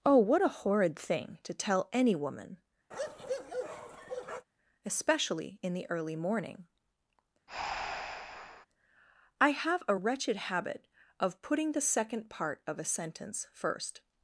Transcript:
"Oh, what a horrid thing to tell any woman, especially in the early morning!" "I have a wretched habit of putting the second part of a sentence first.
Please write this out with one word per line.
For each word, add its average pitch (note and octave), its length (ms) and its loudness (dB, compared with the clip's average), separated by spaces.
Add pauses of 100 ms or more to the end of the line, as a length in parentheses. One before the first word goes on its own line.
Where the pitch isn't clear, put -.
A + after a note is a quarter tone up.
"Oh, C#4+ 140 10
what B3 240 8
a F4 200 2
horrid G3 360 4
thing - 460 -4
to - 100 -10
tell - 400 0
any A#3+ 220 6
woman, C#3+ 420 -6 (2250)
especially G3 800 -2
in F3+ 120 -2
the F3+ 160 -4
early D#3+ 260 -2
morning!" F3 540 -4 (2750)
"I C#4+ 120 8
have E4 360 0
a G3+ 80 4
wretched A3 440 0
habit - 500 -4 (340)
of F#3 220 0
putting D#4 300 0
the D4 100 0
second A3 480 0
part - 360 -4
of D3+ 120 -4
a D#3 60 -6
sentence - 680 -6
first. - 480 -4 (240)